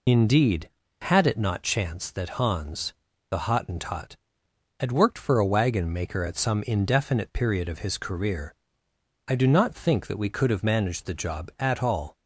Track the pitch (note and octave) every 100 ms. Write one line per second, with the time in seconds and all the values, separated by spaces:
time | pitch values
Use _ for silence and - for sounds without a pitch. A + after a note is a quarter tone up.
0 | - A#2+ A2 C#3+ C3 E2+ - _ _ _
1 | - F#3+ D#3 - G2 F2+ - - F2 E2
2 | - - F2+ - A#2+ F2 D2 D2 - _
3 | _ _ _ F2 G#2+ A#2+ - F2 - E2+
4 | - - _ _ _ _ _ _ B2+ B2+
5 | A3+ - - B2 G2 G#2 B2 G#2+ E2+ E2+
6 | F2+ F#2+ E2+ - A#2 G#2+ G#2 G#2+ G2 C3
7 | - A#2+ - - A#2+ G2 E2+ D#2 G2 -
8 | - F2 G#2 E2+ D2 _ _ _ _ _
9 | _ _ - B2+ C3 D#3 A#3+ - - A#2+
10 | - G#2 G#2 - C3 G2+ G#2+ A2 F#2+ F2
11 | - D#2+ E2+ D#2 E2+ - C3 B2 B2 F2+
12 | D2 _